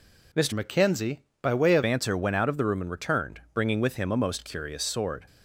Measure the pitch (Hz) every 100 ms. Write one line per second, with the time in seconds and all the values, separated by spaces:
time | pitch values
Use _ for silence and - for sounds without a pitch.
0 | - - - 160 151 107 - - 196 143
1 | 110 143 _ _ 131 123 160 170 117 127
2 | 113 95 101 98 120 147 110 95 90 90
3 | - 143 69 - - - 110 107 127 -
4 | 92 117 98 87 - 92 76 76 - 120
5 | 101 71 - -